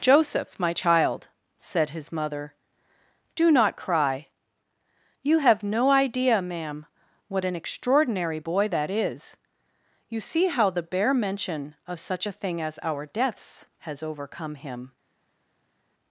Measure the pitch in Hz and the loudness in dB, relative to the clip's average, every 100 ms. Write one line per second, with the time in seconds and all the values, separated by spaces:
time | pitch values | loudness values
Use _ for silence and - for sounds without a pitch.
0 | - 285 311 - - - 175 175 175 165 | 6 6 4 -2 -6 -4 -2 0 4 4
1 | 143 117 - _ _ _ - 180 147 156 | 4 0 -10 _ _ _ -4 -2 0 -4
2 | 143 160 151 147 147 _ _ _ _ _ | -8 -6 -4 -6 -10 _ _ _ _ _
3 | _ _ _ - 330 285 - - - 165 | _ _ _ 0 4 6 4 0 -2 2
4 | 143 135 151 _ _ _ _ _ _ _ | 2 -2 -8 _ _ _ _ _ _ _
5 | _ _ 277 320 277 208 202 220 269 277 | _ _ 2 4 6 4 2 2 4 4
6 | 269 254 254 214 180 175 156 147 156 _ | 2 0 2 2 0 -4 -6 -8 -12 _
7 | _ _ _ 190 185 175 - - 247 277 | _ _ _ -4 -2 -4 -6 -6 2 2
8 | 285 196 170 156 156 185 208 170 151 208 | 2 -2 -2 -4 -2 0 0 0 -2 -2
9 | 190 135 - - _ _ _ _ _ _ | -2 -4 -14 -20 _ _ _ _ _ _
10 | _ 226 - 320 359 269 202 175 165 185 | _ -8 -4 0 0 2 2 2 -2 0
11 | 226 269 202 196 - 156 143 - - 175 | 2 2 0 -2 -4 -4 -8 -12 -12 -10
12 | - 185 208 196 190 170 156 - 165 147 | -4 -4 -4 -4 -4 -2 -4 -4 -4 -4
13 | 151 208 254 - - - - _ - 143 | -6 -2 -2 -2 -18 -20 -20 _ -10 -6
14 | 156 147 139 - 156 147 139 123 131 _ | -6 -6 -10 -8 -8 -8 -8 -8 -10 _
15 | _ _ _ _ _ _ _ _ _ _ | _ _ _ _ _ _ _ _ _ _
16 | _ | _